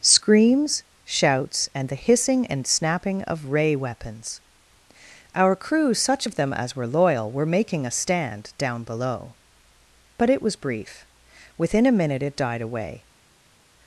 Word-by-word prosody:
Screams, 245 +8 +6 0.2
shouts, 140 -5 +1
and 135 -1 -4
the 140 - -7
hissing 245 - +2
and 135 - -5
snapping 180 - 0
of 160 -7 -7
ray 150 +2 +1
weapons. 115 -4 -9 0.9
Our 190 +1 +4
crew 310 +1 0
such 265 +4 +1
of 240 - -7
them 140 0 -1
as 125 +2 -6
were 125 -2 -5
loyal 140 -7 +1
were 145 +3 -2
making 175 - -1
a 120 - -6
stand 130 - -3
down 120 -4 -4
below. 120 0 -7 0.8
But 235 +2 +3
it 270 - +2
was 215 -4 -1
brief. 115 -8 -9 0.5
Within 210 +8 +2
a 270 - +6
minute 155 - +1
it 145 0 -5
died 120 -4 -3
away. 115 -1 -8
150 Hz, 145 wpm, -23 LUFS, -, 0.9 s, Screams